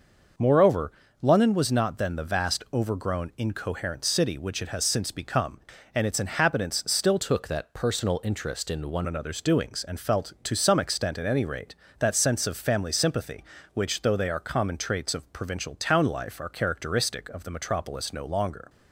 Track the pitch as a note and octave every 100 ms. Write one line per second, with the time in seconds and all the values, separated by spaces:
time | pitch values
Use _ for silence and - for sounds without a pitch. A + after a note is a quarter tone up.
0 | _ _ _ - A#2+ D3 F#3+ G2 D2+ -
1 | _ _ B2 F3+ A#3 F#3+ B2+ B2 A2+ E2+
2 | F#2+ E2 E2 F#2+ F2+ - - B2+ A2 G2
3 | F#2+ F2+ E2+ - A2 G#2 - F2 F#2+ D2+
4 | - - C#3+ C#2+ F#2 - F2+ F2 - A#2+
5 | F#2+ - E2+ C3+ D#2 - - - - B2
6 | G#2+ - F#2+ - D#3+ C3 F2+ - - -
7 | F#3+ G3 - A#2 - D2+ - - A#2+ -
8 | G#2 F2+ G#2+ G#2 - C2+ - D#2+ D2 E2+
9 | F2 E2 D2+ D#2+ D3+ D#3 D2+ - - F2+
10 | - G#2 - - - A#2 - F#3+ F2+ -
11 | F#2 D#2+ F2+ C3+ F#2 C2+ - - - _
12 | A2+ - C3 A#2+ - E2+ - A2 F2 -
13 | E3 B2+ - C2 - - - - G2 -
14 | A#2 G#2 F#2 E2 - C3 G2+ F2 - G2
15 | D#2 F2 - - F2+ F#2 - - - D#3+
16 | C#3 C2+ A1+ - E2 - F#2+ D#2+ D#2 G#2+
17 | - C2 - F2+ F2+ E2+ - F#2 E2 C#2
18 | - D2+ C#2+ F#2 G2+ D2+ - _ _